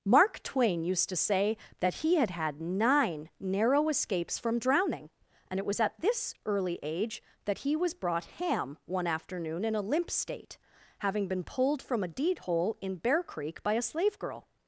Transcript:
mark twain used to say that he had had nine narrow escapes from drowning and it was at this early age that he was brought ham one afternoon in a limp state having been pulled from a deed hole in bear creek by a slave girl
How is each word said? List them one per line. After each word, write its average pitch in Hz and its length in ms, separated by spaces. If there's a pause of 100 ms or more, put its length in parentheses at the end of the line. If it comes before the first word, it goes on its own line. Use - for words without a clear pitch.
mark 285 360
twain 190 420
used 180 260
to 185 60
say 202 420 (220)
that 185 160
he 320 200
had 247 160
had 156 280
nine 185 720 (100)
narrow 226 480
escapes 190 520
from 233 180
drowning 254 520 (400)
and 190 100
it 202 60
was 190 140
at - 200
this - 340 (120)
early 190 360
age 185 400 (240)
that - 140
he 285 160
was 320 180
brought 170 320 (140)
ham 175 460
one 175 220
afternoon 165 580
in 220 100
a 214 60
limp 277 300
state - 460 (420)
having 202 280
been 185 160
pulled 269 380
from 220 220
a 180 40
deed 302 320
hole 175 420
in 190 140
bear 269 280
creek 156 400
by 208 100
a 233 80
slave 320 380
girl 123 280 (200)